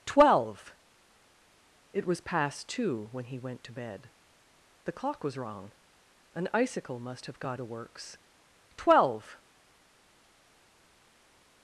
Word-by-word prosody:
Twelve! 245 - +6 1.2
It 200 0 -2
was 175 -1 0
past 145 -5 -1
two 125 - -3
when 125 -1 -8
he 130 +2 -10
went 125 -1 -10
to 135 - -14
bed. 115 -5 -12 0.7
The - - -3
clock 280 - -5
was 140 -3 -4
wrong. 105 -5 -10 0.6
An 175 +3 -3
icicle 195 - 0
must 125 +1 -11
have - - -13
got 130 -2 -6
the 130 0 -8
works. 115 0 -12 0.6
Twelve! 330 -1 +5
130 Hz, 115 wpm, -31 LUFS, 120-185 Hz, 1.2 s, Twelve